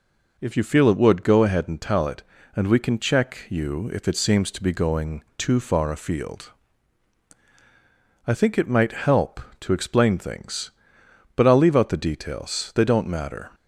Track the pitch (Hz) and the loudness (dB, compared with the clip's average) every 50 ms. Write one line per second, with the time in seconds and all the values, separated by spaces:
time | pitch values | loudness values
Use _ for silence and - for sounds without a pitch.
0 | _ _ _ _ _ _ _ _ - 120 - 123 107 - - 147 143 120 98 95 | _ _ _ _ _ _ _ _ -10 -4 -2 -4 -2 2 2 4 6 6 4 6
1 | 120 117 98 87 - - 107 110 110 104 95 87 82 - 82 76 - - 110 92 | 4 4 4 4 4 4 4 4 4 4 0 -2 -2 -4 -8 -10 -6 -2 -2 -2
2 | 78 73 67 - _ _ _ _ _ _ _ - 95 98 113 123 - - 120 113 | -2 -2 -6 -10 _ _ _ _ _ _ _ -4 0 2 2 2 2 -2 -4 -4
3 | - - 147 135 120 - - - - - 92 82 76 73 71 76 101 - 85 98 | -2 0 0 0 0 -2 -8 -20 -12 -8 -6 -6 -4 -4 -6 -6 -6 -6 -8 -4
4 | - 95 87 - - - 104 101 95 - - - 98 92 85 - 85 80 80 80 | -4 -4 -4 -2 0 0 2 0 0 -2 -8 -4 -4 -4 -2 0 -2 0 0 -2
5 | 78 78 78 76 _ _ _ - - - 127 123 - - 92 80 78 76 78 - | -4 -6 -8 -10 _ _ _ -8 -2 0 0 -2 0 0 0 0 0 -2 -6 -8
6 | - - 87 73 62 50 50 - - - _ _ _ _ _ _ _ _ _ _ | -6 -6 -6 -6 -6 -10 -14 -16 -20 -20 _ _ _ _ _ _ _ _ _ _
7 | _ _ _ _ _ _ _ _ _ _ _ _ _ _ _ _ _ _ _ _ | _ _ _ _ _ _ _ _ _ _ _ _ _ _ _ _ _ _ _ _
8 | _ _ _ _ _ - 117 - 208 220 214 - - - 123 117 113 113 - - | _ _ _ _ _ -4 -2 0 0 0 0 -2 -2 2 2 2 2 0 -2 -4
9 | - 143 139 110 80 - _ - - - - _ - - 95 87 - - - 120 | 0 2 2 2 2 -2 _ -18 -20 -20 -20 _ -2 -2 -2 -2 -2 -2 2 2
10 | 120 113 95 82 - - 52 50 50 - - - - - _ _ _ _ _ _ | 2 2 0 -2 -6 -10 -12 -12 -14 -12 -12 -12 -12 -14 _ _ _ _ _ _
11 | _ _ _ _ _ _ _ - 117 127 127 135 156 175 147 135 107 - 95 78 | _ _ _ _ _ _ _ 2 4 6 6 6 6 4 4 4 2 2 -2 -4
12 | - 82 76 - - - 69 50 50 - - - - - _ 117 113 107 117 110 | -4 -4 -6 -6 -8 -10 -10 -10 -10 -10 -10 -10 -10 -4 _ 0 2 2 2 0
13 | 82 - 87 80 73 69 - 50 - - _ _ _ | 0 -4 -6 -8 -8 -8 -10 -14 -16 -18 _ _ _